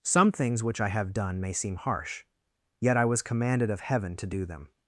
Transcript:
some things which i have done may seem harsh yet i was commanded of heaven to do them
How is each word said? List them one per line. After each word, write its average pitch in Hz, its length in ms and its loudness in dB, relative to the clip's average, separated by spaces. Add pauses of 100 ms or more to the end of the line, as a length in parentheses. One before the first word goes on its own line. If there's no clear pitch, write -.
some 196 280 6
things 120 320 0
which 113 180 -2
i 104 60 2
have 98 260 -2
done 95 260 -2
may 92 140 -4
seem 95 220 -4
harsh - 500 -6 (560)
yet 123 160 4
i 120 80 4
was 117 180 2
commanded 120 480 0
of 101 120 -4
heaven 98 340 -2
to 101 120 -8
do 95 180 -2
them 76 240 -12 (200)